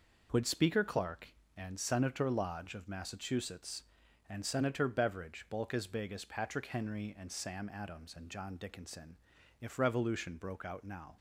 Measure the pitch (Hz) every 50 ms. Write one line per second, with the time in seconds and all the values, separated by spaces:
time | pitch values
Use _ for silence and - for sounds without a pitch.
0 | _ _ _ _ _ - - 120 117 - - - 160 165 - 220 208 - - 113
1 | 95 85 82 - - - - - _ _ _ 92 92 92 95 95 - - 127 123
2 | 131 135 127 - 139 131 123 110 98 90 85 85 90 95 - 104 85 90 98 92
3 | 90 - - 101 - - 131 123 - - 92 87 - - - - - - _ _
4 | _ _ _ _ _ - 98 104 98 - - 135 135 139 135 - 143 131 110 123
5 | 120 117 95 95 85 80 78 - - _ 110 110 110 - - 120 104 92 - 110
6 | 104 95 101 95 - - - - 110 - - 143 - - - 120 110 107 107 104
7 | 104 107 101 101 92 90 - - - 101 90 95 101 101 98 101 104 92 85 80
8 | 80 82 - 87 85 85 - 104 95 98 95 87 101 92 - 95 87 - - 87
9 | 80 80 85 - _ _ _ - - - _ _ 120 117 - - 131 127 113 123
10 | 117 117 113 - - 90 85 82 - 95 95 - - 90 90 95 - 101 101 87
11 | 78 73 - -